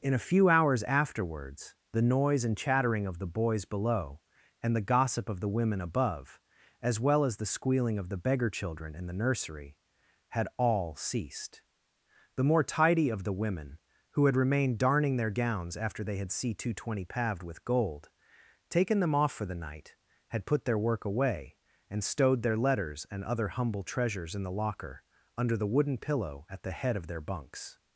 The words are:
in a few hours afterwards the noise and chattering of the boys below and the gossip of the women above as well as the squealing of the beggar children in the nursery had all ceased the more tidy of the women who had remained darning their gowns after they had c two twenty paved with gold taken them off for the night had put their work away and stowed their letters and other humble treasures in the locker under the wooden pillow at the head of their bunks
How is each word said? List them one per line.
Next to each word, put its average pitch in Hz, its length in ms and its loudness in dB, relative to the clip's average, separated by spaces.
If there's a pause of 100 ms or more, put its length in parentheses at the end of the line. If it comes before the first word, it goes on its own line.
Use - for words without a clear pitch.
in 139 140 2
a 120 120 -2
few 185 220 6
hours 156 340 6
afterwards 85 920 -2 (160)
the 113 100 2
noise 135 420 4
and 113 140 0
chattering 123 480 2
of 90 140 -6
the 92 80 -4
boys 110 380 0
below 101 560 -2 (420)
and 117 120 2
the 110 140 -2
gossip 123 400 2
of 92 120 -4
the 104 80 0
women 107 300 0
above 87 640 -2 (400)
as 120 180 0
well 143 240 2
as 123 140 0
the 110 80 -4
squealing 123 540 0
of 90 100 -6
the 98 80 -4
beggar 123 320 0
children 80 460 -6
in 87 100 -8
the 90 160 -4
nursery 78 560 -2 (520)
had 113 180 -2 (100)
all 101 380 0
ceased - 680 -6 (760)
the 131 100 2
more 156 180 6
tidy 160 460 4
of 101 160 -4
the 101 80 0
women 87 440 -4 (340)
who 143 140 4
had 131 100 4
remained 131 440 2
darning 139 380 4
their 113 120 0
gowns 101 480 -2
after 107 260 -4
they 101 140 -2
had 98 140 -4
c 113 240 -2
two - 180 -4
twenty 101 320 -4
paved 110 380 -2
with 85 200 -10
gold 101 460 0 (600)
taken 196 320 2
them 160 120 2
off 147 200 2
for - 120 -4
the 90 100 -4
night 78 400 -10 (340)
had 110 180 -4
put - 180 0
their 113 140 0
work 113 260 -2
away 101 540 -2 (320)
and 101 120 -2
stowed 131 380 2
their 110 160 2
letters 110 540 0
and 98 120 -6
other 110 260 -2
humble 107 340 -2
treasures 101 500 -4
in 101 80 -4
the 95 160 -4
locker 104 460 -4 (340)
under 120 180 2
the 104 140 0
wooden 139 300 2
pillow 82 500 -4
at 95 140 -12
the 95 80 -6
head 117 260 -2
of 85 80 -6
their 82 160 -6 (140)
bunks - 420 -12 (180)